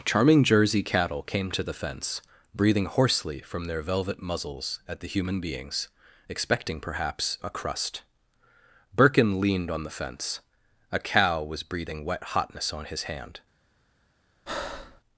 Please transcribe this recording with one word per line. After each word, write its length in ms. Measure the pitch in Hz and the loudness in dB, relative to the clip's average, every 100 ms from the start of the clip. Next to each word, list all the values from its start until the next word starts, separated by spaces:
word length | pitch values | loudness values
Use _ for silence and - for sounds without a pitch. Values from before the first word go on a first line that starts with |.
Charming 400 | - 107 135 156 | 2 4 8 8
Jersey 380 | 127 107 107 107 | 8 6 6 2
cattle 400 | 90 92 87 71 | 2 0 2 -4
came 300 | - 101 95 | -4 -4 -2
to 120 | - | -4
the 120 | - | -4
fence, 480 | - 78 69 - - _ _ _ | -4 -6 -6 -8 -8 _ _ _
breathing 320 | - 104 104 90 | 2 4 4 2
hoarsely 540 | - 127 - 82 73 | 2 4 2 -2 -8
from 260 | - 87 85 | -8 -6 -4
their 160 | 80 | -4
velvet 400 | 78 95 92 - | 0 0 0 -4
muzzles 580 | 87 85 78 69 - - - | -4 -4 -4 -8 -8 -10 -10
at 120 | 85 | -10
the 80 | 87 | -4
human 340 | 101 92 95 | -2 0 -2
beings, 480 | 85 65 69 - - _ _ _ - | -4 -6 -6 -8 -8 _ _ _ -12
expecting 520 | 82 - 120 - 78 | -8 0 0 0 -6
perhaps 580 | - 78 78 - - - | -6 -4 -4 -4 -6 -6
a 60 | 90 | -8
crust. 520 | - - - - - _ _ _ _ _ _ _ _ _ - | -6 -6 -4 -6 -8 _ _ _ _ _ _ _ _ _ 4
Birkin 460 | 139 139 110 95 | 6 6 4 4
leaned 280 | 101 92 85 | 2 2 0
on 140 | 80 | -4
the 60 | 76 | -6
fence. 500 | - 69 62 - - _ _ _ _ _ | -6 -8 -6 -8 -10 _ _ _ _ _
A 100 | 95 | -6
cow 440 | - 107 95 82 | 2 4 6 2
was 200 | 76 80 | -2 -6
breathing 420 | - 90 76 78 76 | -6 -6 -6 -6 -4
wet 180 | 90 | -6
hotness 480 | - - - - - | 0 -2 -2 -6 -6
on 140 | 78 78 | -6 -8
his 180 | 78 | -8
hand. 360 | - 76 60 - _ _ _ _ _ _ _ _ _ _ - - - - - - _ | -8 -8 -10 -16 _ _ _ _ _ _ _ _ _ _ -8 -6 -6 -10 -16 -20 _